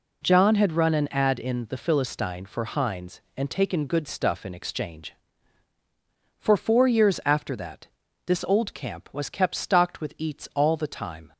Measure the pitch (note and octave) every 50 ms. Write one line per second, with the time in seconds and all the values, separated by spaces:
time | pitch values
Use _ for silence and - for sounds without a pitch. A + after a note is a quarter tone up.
0 | _ _ _ _ - - F3+ F3+ F#3+ G#3 A3 G3+ G#3 F3+ D#3 E3 D#3+ D#3+ D#3+ D3+
1 | D3 - - C#3 C#3 C3+ C3 C3 - B2+ B2 B2 A#2 - - - - - D#3 C#3+
2 | C3 - - - A2+ F2+ F2 F2+ F#2+ - - - A2+ - - D3+ C3 A2+ G2 F2+
3 | F2+ F2+ - - _ _ _ - C#3 C#3 - - G3 G3 - D#3+ D3 C3+ E3+ E3
4 | D#3 - - - - A2 E2+ - - G2 F2+ F2 - - - - - F2 E2 D#2+
5 | D#2+ - - _ _ _ _ _ _ _ _ _ _ _ _ _ _ _ _ _
6 | _ _ _ _ _ _ _ _ _ - G#3+ F#3 - - A3+ A#3+ C4 C4 A#3 A3+
7 | G#3+ G3+ F3+ - - C#3+ D3 D3+ - - C3 G2+ F2+ E2 D2 _ - _ _ _
8 | _ _ _ _ _ - F3+ - - - G3 A3 A3+ - _ - - A2+ F2 E2+
9 | _ - - C#3 C#3 - - - F#3+ - - - - _ G3+ F3 F3+ F3 - -
10 | D#3 D3 - - D#3+ D#3 C#3 _ - - _ C#3 D3 D#3 D#3+ D3+ D#3 D3 - -
11 | A2 F2 D#2+ D#2+ D#2+ D2+ _